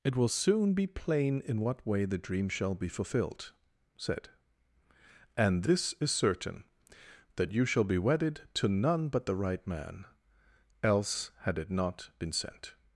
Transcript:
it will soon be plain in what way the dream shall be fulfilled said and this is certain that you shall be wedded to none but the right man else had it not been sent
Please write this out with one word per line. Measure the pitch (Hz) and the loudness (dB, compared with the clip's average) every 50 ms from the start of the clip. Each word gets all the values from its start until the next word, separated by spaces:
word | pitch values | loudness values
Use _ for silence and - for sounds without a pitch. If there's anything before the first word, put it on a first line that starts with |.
| _ | _
it | 139 127 | 0 2
will | 127 123 113 | 4 2 2
soon | - - - 185 208 220 208 202 190 | 2 2 2 4 4 4 4 2 4
be | 190 196 | 2 0
plain | 190 - - - - 156 147 143 139 139 139 | -2 -4 -8 -2 0 2 2 2 2 0 -2
in | - - 123 107 | -2 -2 -2 0
what | 107 120 131 - - | 0 -2 -4 -4 -2
way | 113 104 101 101 | 0 0 2 2
the | 95 95 | 0 0
dream | 90 - - 92 92 98 95 | -4 -2 -2 -2 0 0 -2
shall | - - 98 95 95 | -2 -2 -2 -2 -2
be | 90 90 | -2 -4
fulfilled | 87 - - 98 - - 127 92 67 - - - - _ _ _ _ _ _ _ _ _ | -6 -4 -4 -6 -2 0 -2 -2 -2 -6 -12 -16 -18 _ _ _ _ _ _ _ _ _
said | - - - - - - - _ _ _ _ _ _ _ _ _ _ _ _ - _ - - - - - _ _ | -8 -6 -4 -4 -6 -8 -16 _ _ _ _ _ _ _ _ _ _ _ _ -20 _ -20 -20 -20 -20 -20 _ _
and | - 110 98 92 90 90 | 2 4 4 4 2 4
this | 139 180 180 - - - _ | 2 2 2 2 -6 -4 _
is | 147 143 | -4 -2
certain | - - - 104 90 - - 90 87 92 - _ _ _ _ _ - - - - - - _ _ _ | 0 2 2 2 0 0 -6 -10 -10 -10 -18 _ _ _ _ _ -20 -20 -20 -20 -20 -20 _ _ _
that | - 92 80 | -4 -4 0
you | 101 113 127 | 2 0 0
shall | 123 - 123 107 | 2 2 2 2
be | 98 95 | 4 2
wedded | 90 90 120 156 156 160 156 151 - - - _ | 2 2 2 2 2 0 -2 -2 -6 -16 -8 _
to | - - | 0 0
none | 104 98 98 107 151 170 165 160 147 | 2 2 2 2 2 2 0 -2 0
but | 131 123 - | -2 -2 0
the | - 95 | 0 -2
right | 95 101 95 92 90 _ | 0 0 -2 -2 -4 _
man | 95 87 78 73 82 85 90 95 - _ _ _ _ _ _ _ _ _ _ _ _ _ _ | -6 -6 -6 -6 -10 -12 -14 -16 -20 _ _ _ _ _ _ _ _ _ _ _ _ _ _
else | - 110 101 101 104 - - - - - _ - | 2 4 4 4 2 -2 -4 -6 -8 -10 _ -6
had | - 95 85 82 | -4 -2 -2 -2
it | 82 95 | -4 -2
not | 95 92 92 90 - - - - _ | 0 0 0 -2 -4 -8 -18 -20 _
been | _ 85 82 | _ -8 -4
sent | 82 - - - - - - - - _ _ _ _ | -4 -6 -6 -8 -14 -16 -20 -20 -20 _ _ _ _